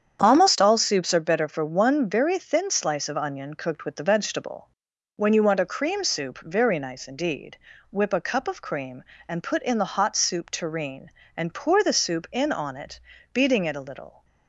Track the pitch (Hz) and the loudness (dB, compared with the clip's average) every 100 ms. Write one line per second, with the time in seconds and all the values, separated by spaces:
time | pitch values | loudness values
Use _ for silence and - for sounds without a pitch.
0 | _ - 202 285 381 - 202 220 - 196 | _ 4 6 8 6 6 4 4 2 0
1 | 175 175 160 160 151 - 156 165 233 294 | 2 0 2 0 0 -2 -2 2 2 2
2 | 214 202 302 370 - 302 392 - 165 147 | 0 0 0 -2 0 -2 0 -2 -2 -4
3 | 147 147 147 139 139 147 175 151 156 143 | -4 -4 -4 -6 -10 -6 -6 -6 -8 -4
4 | 156 214 - 147 - - - _ _ _ | 0 2 0 -6 -8 -14 -18 _ _ _
5 | _ - 208 220 208 196 180 - 294 403 | _ -2 4 6 6 2 0 -2 -2 -2
6 | 359 - 135 120 160 190 247 165 131 127 | -4 -4 -8 -10 -6 0 2 0 -4 -12
7 | - 135 170 143 - - - - _ 196 | -14 -6 -4 -4 -10 -20 -20 -20 _ -2
8 | 202 185 - 254 320 370 - 151 131 127 | 0 0 0 -2 -4 -8 -6 -6 -6 -14
9 | - - - 170 - 320 - 233 185 - | -20 -20 -8 -8 -4 -4 0 -2 -2 0
10 | 202 - - 175 - - 165 160 143 135 | 0 0 -2 -4 -6 -8 -6 -6 -8 -10
11 | - _ - - 165 - 294 392 349 233 | -18 _ -14 -8 -6 -4 2 2 4 0
12 | - 165 - 233 294 - 147 131 - - | -2 -4 -4 -4 -2 -2 -6 -10 -14 -18
13 | - - _ 240 269 240 170 139 135 131 | -20 -20 _ 0 2 2 0 -6 -10 -14
14 | - - _ _ | -16 -20 _ _